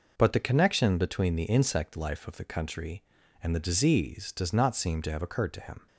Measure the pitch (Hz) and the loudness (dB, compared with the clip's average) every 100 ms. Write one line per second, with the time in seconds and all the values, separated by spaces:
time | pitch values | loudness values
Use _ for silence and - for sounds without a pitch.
0 | _ - 110 113 - 131 190 - 107 90 | _ 2 4 4 2 4 4 4 2 4
1 | 92 - 92 82 82 120 135 80 76 82 | 0 0 0 0 2 2 4 0 -4 -6
2 | 78 76 - - - - 80 - 80 87 | -6 -6 -10 -12 -8 -6 -6 -6 -8 -10
3 | _ _ _ _ 82 82 85 87 147 139 | _ _ _ _ -2 -2 0 2 4 4
4 | 65 - - - 90 107 131 - 90 80 | 0 -8 -14 -6 -2 2 2 0 -2 -2
5 | 78 78 85 - 90 - - - _ | -4 -4 -4 -4 -4 -6 -14 -16 _